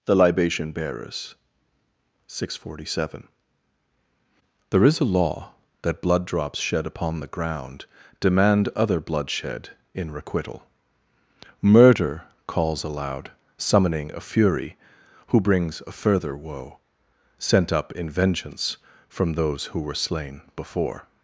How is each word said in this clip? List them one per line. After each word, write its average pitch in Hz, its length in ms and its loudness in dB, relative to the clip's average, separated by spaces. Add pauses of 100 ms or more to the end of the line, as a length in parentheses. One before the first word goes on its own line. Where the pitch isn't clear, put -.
The 101 100 4
Libation 87 560 4
Bearers,/. 73 640 -10 (920)
six - 300 -10
hundred - 120 -14
forty 78 260 -10
seven." - 320 -6 (1400)
There 98 120 4
is 151 160 4
a 151 60 2
law 90 480 0 (300)
that 82 180 -2
blood 90 240 2
drops 76 320 -4
shed 80 300 -4
upon 80 340 -4
the 73 80 -10
ground 76 560 -8 (380)
demand 98 560 4
other 104 240 0
bloodshed 71 720 -6 (220)
in 82 180 -6
requital: - 540 -8 (960)
Murder 101 600 8 (240)
calls 80 340 0
aloud, 71 500 -8 (260)
summoning 82 560 2
a - 80 -12
Fury, 87 560 0 (580)
who 107 60 6
brings 90 440 0
a 87 60 -14
further 85 420 0
woe, 71 440 -12 (600)
sent 90 360 2
up 78 180 -2
in 85 180 -6
vengeance 85 680 -2 (320)
from 82 240 -2
those 76 320 -2 (100)
who 82 60 -2
were 73 240 -6
slain 71 380 -8 (120)
before. 73 540 -6 (140)